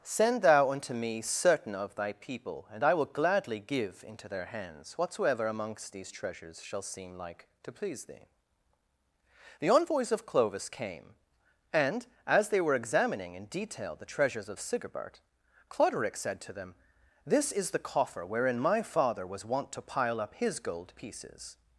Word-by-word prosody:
Send 235 +3 +3
thou 145 -3 +9
unto 140 -1 -5
me 115 -1 -3
certain 115 - +3
of 100 +1 -6
thy 105 0 -3
people, 105 +4 -10
and - - -7
I - - +7
will - - +2
gladly 155 - +1
give 100 -4 -4
into 110 -1 -14
their 95 -3 -6
hands 90 -8 -11
whatsoever 165 -9 +1
amongst 110 0 -5
these 95 -1 -11
treasures 80 0 -10
shall 100 - -7
seem 95 -2 -10
like 85 -1 -12
to - - -12
please - - -7
thee." - - -19 1.3
The 150 - +3
envoys 295 -6 +5
of 220 0 0
Clovis - - +2
came, - - -10 0.6
and, 240 0 +3 0.2
as 210 0 +6
they 200 -3 +4
were 150 -5 +3
examining 105 -7 +1
in 95 +3 -13
detail 200 - -7
the - - -16
treasures - - 0
of - - -10
Sigebert, 245 -1 -6 0.5
Cloderic 365 +11 +2
said - - -4
to - - -11
them, - - -12 0.5
"This 290 0 +4
is 200 -2 -1
the - - -3
coffer 85 - -1
wherein 120 +5 +1
my 220 - +3
father 160 - +1
was 100 +2 -10
wont 130 +5 -2
to 125 - -8
pile 115 -2 -1
up 105 - -6
his 235 -2 -1
gold 85 +1 -8
pieces." 60 0 -13
115 Hz, 170 wpm, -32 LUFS, -, 1.3 s, thou